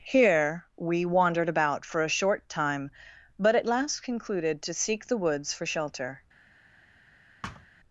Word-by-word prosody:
Here 170 - +4
we 170 +1 -1
wandered 175 -1 +3
about 155 -4 +1
for 165 - -2
a 160 - 0
short 195 +6 +1
time, 145 -3 -2 0.5
but 215 +3 +4
at - - +2
last 260 +5 0
concluded 180 - -4
to 170 - -4
seek 220 +6 -1
the 250 - -1
woods 150 -7 -1
for 170 - -8
shelter. 140 -5 -5
170 Hz, 135 wpm, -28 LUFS, 155-205 Hz, 0.5 s, Here